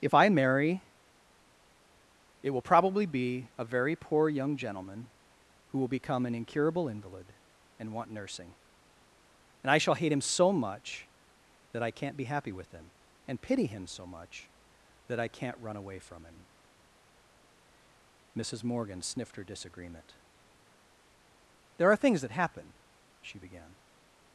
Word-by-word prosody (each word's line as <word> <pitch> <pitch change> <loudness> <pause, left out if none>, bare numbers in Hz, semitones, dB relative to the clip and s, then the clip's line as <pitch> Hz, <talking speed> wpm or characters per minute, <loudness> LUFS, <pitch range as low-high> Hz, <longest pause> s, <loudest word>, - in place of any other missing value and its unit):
If - - +3
I - - +10
marry 150 +2 +4 1.6
it 140 - -2
will 125 -2 -1
probably 190 +9 +6
be 125 - -3
a 125 - -5
very 125 +7 0
poor 155 -1 +2
young 145 0 -1
gentleman 110 -2 -9 0.6
who 135 - -4
will 130 -2 0
become 130 -1 -1
an 120 - -3
incurable 150 +9 0
invalid 95 -6 -13 0.5
and 110 -1 -10
want 115 -1 -8
nursing. 105 -3 -11 1.1
And 135 - +2
I 150 - +9
shall - - +4
hate 160 -3 +1
him 140 - +2
so 180 +7 +5
much 105 - -4 0.6
that 120 0 -4
I 115 - -1
can't 140 +4 -7
be 135 -2 -6
happy 140 -4 -4
with 95 0 -15
him, - - -19 0.4
and 130 -3 -6
pity 255 -6 +1
him 95 -4 -11
so 90 - -11
much 90 -1 -16 0.6
that 120 -1 -4
I 115 - -1
can't 120 +2 -8
run 110 -2 -10
away 100 -2 -12
from 85 -3 -19
him." 85 0 -24 1.9
Missus 115 +1 -6
Morgan 115 -7 -4
sniffed - - -6
her - - -11
disagreement. 85 -2 -15 1.6
"There 180 +4 +8
are - - +8
things 215 - +4
that 125 -4 -7
happen" - - -3 0.5
she - - -13
began. 90 -2 -20
125 Hz, 145 wpm, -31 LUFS, 100-145 Hz, 1.9 s, I